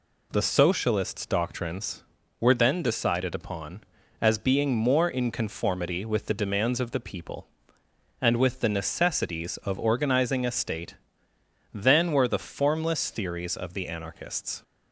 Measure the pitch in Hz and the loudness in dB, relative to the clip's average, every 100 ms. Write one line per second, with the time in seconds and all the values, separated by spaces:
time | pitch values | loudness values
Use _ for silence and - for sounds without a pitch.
0 | _ _ _ 104 - - 151 190 135 104 | _ _ _ -2 2 6 6 4 0 0
1 | 92 - - 92 85 - 85 90 - - | -2 -6 -2 0 0 -4 -4 -4 -8 -10
2 | _ _ _ _ 120 123 120 180 139 - | _ _ _ _ 2 6 4 4 -2 0
3 | 104 87 90 82 - 82 78 98 - _ | -2 0 -2 -6 -6 -8 -8 -12 -16 _
4 | _ _ 113 110 131 139 143 117 117 147 | _ _ 2 2 2 2 2 2 2 2
5 | 170 127 123 - 107 - 107 92 87 90 | 2 0 -2 -2 -4 0 0 0 -2 -4
6 | 110 107 - 98 98 101 117 123 120 123 | 0 -2 0 -2 0 0 0 0 -2 -4
7 | - 90 - - - _ _ _ _ _ | -6 -10 -8 -10 -12 _ _ _ _ _
8 | _ _ 123 117 127 - 110 104 - - | _ _ 2 4 2 2 0 0 -2 0
9 | 175 - 82 82 85 - - 95 113 123 | 0 0 -4 -4 -6 -6 -4 -2 0 0
10 | 143 127 123 131 123 - - 82 85 - | 2 2 0 0 -2 -4 -4 -6 -6 -14
11 | _ _ _ _ _ _ _ 101 113 151 | _ _ _ _ _ _ _ 0 4 4
12 | 175 147 127 101 - - 143 156 160 160 | 4 2 2 0 -4 0 0 2 -2 -2
13 | - - 92 87 87 92 92 92 87 82 | -4 -4 -2 -2 -4 -6 -6 -6 -6 -6
14 | 82 - - - - - _ _ _ | -8 -10 -8 -8 -8 -12 _ _ _